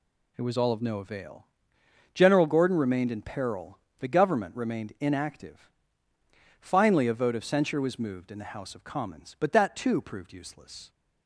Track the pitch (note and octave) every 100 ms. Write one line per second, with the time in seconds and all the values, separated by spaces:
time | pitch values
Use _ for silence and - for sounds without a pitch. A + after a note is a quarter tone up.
0 | _ _ _ - A#2+ A#2+ A#2+ A2 A#2 G#2+
1 | G2 G#2 E2 - _ _ _ _ _ _
2 | _ - F#3 G3 D#3 D#3 F#3 F3+ C3 B2+
3 | B2 A2 - - B2 G2 E2 - _ _
4 | C3 E3+ G3 C#3 F2+ A#2 A2+ A2+ G#2+ -
5 | D3 C#3 D3 - D#2+ D2+ _ _ _ _
6 | _ _ _ _ _ _ - F#3 G#3+ F3
7 | A#2+ A2+ B2 A#2 - D3 D3 D3+ C3 A#2+
8 | A2 F#2 F2 G#2 G2+ G#2+ F#2+ F#2+ - D3
9 | G#2+ D#2+ - - D#3 A3 G3 - C4 F3+
10 | - G#2 E2+ F#2 E2 - - - - _
11 | _ _